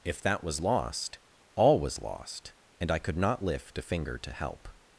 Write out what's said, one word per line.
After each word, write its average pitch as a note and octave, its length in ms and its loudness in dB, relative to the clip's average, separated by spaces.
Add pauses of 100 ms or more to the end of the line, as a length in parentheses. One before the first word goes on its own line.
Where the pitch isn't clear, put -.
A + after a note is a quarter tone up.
If - 180 -2
that G2 220 2
was D#2 160 -2
lost, F2 600 0 (360)
all B2+ 240 8
was C#2+ 220 -2
lost: - 520 -10 (260)
and E2+ 100 -2
I E2 80 2
could D#2+ 200 -2
not G2 260 2
lift D#2+ 340 -2
a - 60 -6
finger C2+ 360 -4
to - 140 -10
help. - 380 -8 (280)